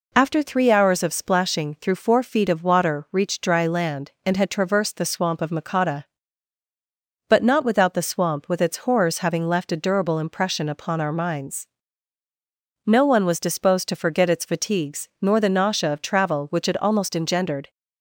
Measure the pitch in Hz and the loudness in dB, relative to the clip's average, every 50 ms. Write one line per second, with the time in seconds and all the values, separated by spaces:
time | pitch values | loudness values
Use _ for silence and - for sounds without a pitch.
0 | _ _ _ 240 269 - - 311 285 - - 254 254 247 214 202 202 190 185 180 | _ _ _ 0 2 2 0 -2 -2 0 0 2 4 6 6 6 6 4 2 2
1 | 185 165 - - - - 190 180 185 - - 170 151 147 147 _ - 196 185 - | -2 -4 -4 -6 -2 0 0 2 2 0 -2 -4 -4 -6 -8 _ -2 -2 -2 -2
2 | - 226 226 247 240 - - 220 202 180 175 160 175 180 180 180 175 165 151 147 | 0 2 2 2 0 0 0 0 2 2 0 0 2 2 4 4 4 2 -2 -2
3 | 151 _ - 190 202 - - - - 185 170 170 170 165 170 175 175 160 143 139 | -6 _ -2 -2 0 0 -4 -6 -2 0 0 2 2 0 0 0 -2 -2 -4 -6
4 | 139 - _ _ _ 190 190 190 202 180 - - 190 175 202 208 214 - - - | -10 -12 _ _ _ -2 0 0 0 0 0 -2 0 0 0 0 0 -2 -4 -4
5 | 175 - - - 180 170 165 - 170 156 170 160 _ - - 185 185 170 143 143 | -4 -4 -2 -2 -2 -2 0 -2 -4 -4 -4 -6 _ -2 -2 0 0 0 -2 -6
6 | - _ _ _ _ _ _ _ _ _ _ _ _ _ _ _ _ _ _ _ | -10 _ _ _ _ _ _ _ _ _ _ _ _ _ _ _ _ _ _ _
7 | _ _ _ _ _ _ 220 - 202 233 269 311 262 240 208 214 190 180 - 180 | _ _ _ _ _ _ 2 4 4 2 2 2 0 0 2 2 2 2 0 -4
8 | 170 - - - 180 165 151 147 - - 180 165 180 165 - - - 247 254 226 | -6 -4 -2 -2 0 0 0 -4 -4 -6 -2 0 0 -2 -2 -4 -2 0 2 2
9 | 185 165 165 - - 170 170 165 165 165 175 175 - - 180 160 - 190 196 202 | 2 0 0 -2 -2 -2 -2 0 -2 0 -2 -2 -2 -4 -6 -4 -2 0 0 0
10 | 180 170 160 160 156 160 - - 190 185 - - 156 151 147 - - - 165 160 | 0 0 -2 -2 -2 -6 -4 -4 -4 -2 -2 -4 -4 -4 -6 -6 -6 -6 -4 -2
11 | 156 151 151 165 170 175 160 143 135 135 - - - _ _ _ _ _ _ _ | -2 -2 -2 -4 -4 -4 -4 -6 -8 -10 -12 -14 -14 _ _ _ _ _ _ _
12 | _ _ _ _ _ _ _ _ _ _ _ _ _ _ _ _ _ 214 214 247 | _ _ _ _ _ _ _ _ _ _ _ _ _ _ _ _ _ 2 4 4
13 | 285 285 262 214 190 175 170 - - 175 - - - 190 185 185 - - 175 - | 4 4 4 4 4 2 0 0 -2 -4 -4 0 2 2 2 2 -2 -6 -8 -4
14 | - 170 151 - 180 175 170 - - _ 175 156 - - 214 180 151 143 147 - | -4 -2 2 2 2 2 2 -2 -2 _ -4 -4 -2 -2 0 -2 -2 -4 -6 -12
15 | - _ _ _ - 196 214 220 214 196 190 185 190 208 208 - - 156 147 - | -12 _ _ _ 0 2 2 2 2 2 2 2 0 0 0 -2 -2 -2 -2 -4
16 | - - - 190 190 175 160 143 143 147 - 170 - - 175 - - 202 220 214 | -4 -2 0 0 0 0 0 -2 -2 -2 -2 -2 0 0 -2 0 0 2 2 0
17 | 185 - - 170 165 151 180 175 185 165 147 139 139 _ _ _ _ _ _ _ | -2 -2 -4 -4 -2 0 -2 -2 -2 -2 -4 -6 -8 _ _ _ _ _ _ _